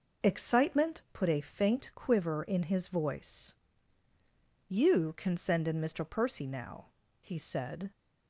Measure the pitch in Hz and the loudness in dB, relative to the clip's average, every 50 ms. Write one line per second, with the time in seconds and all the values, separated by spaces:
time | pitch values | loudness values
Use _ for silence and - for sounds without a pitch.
0 | _ _ _ _ - 202 190 - - - - 240 277 - - 285 311 330 320 - | _ _ _ _ 2 2 2 2 -2 4 4 4 4 4 2 2 2 2 -2 -10
1 | _ _ _ - 196 175 156 147 - - - - 202 202 233 269 - - _ - | _ _ _ -2 2 2 2 0 -2 -6 -2 0 2 2 2 0 -4 -12 _ -10
2 | - - 240 208 165 165 156 151 - - 196 180 170 147 196 185 175 - 185 175 | 2 2 4 4 4 0 -4 -4 -2 0 0 0 0 0 0 -2 -2 -2 -2 -2
3 | 151 147 131 - - - - - - - _ _ _ _ _ _ _ _ _ _ | -2 -2 -4 -6 -8 -8 -8 -8 -10 -12 _ _ _ _ _ _ _ _ _ _
4 | _ _ _ _ _ _ _ _ _ _ _ _ _ _ 185 202 277 370 359 196 | _ _ _ _ _ _ _ _ _ _ _ _ _ _ 0 4 6 6 6 6
5 | 160 156 165 - - 185 175 175 - - 170 165 156 160 160 160 156 160 - - | 4 0 -4 -4 -2 -2 -2 0 2 0 2 2 2 0 0 -2 -2 -4 -4 -6
6 | 156 - - 226 226 262 - - 143 135 135 131 - - - - - _ _ _ | -8 -4 -2 -2 -2 0 -2 -6 -6 -6 -6 -8 -8 -10 -14 -16 -18 _ _ _
7 | _ _ _ _ _ - 180 160 - - - 156 123 131 151 151 190 196 _ _ | _ _ _ _ _ -8 -8 -6 -6 -4 -4 -4 -4 -6 -8 -10 -10 -12 _ _
8 | _ _ _ _ _ | _ _ _ _ _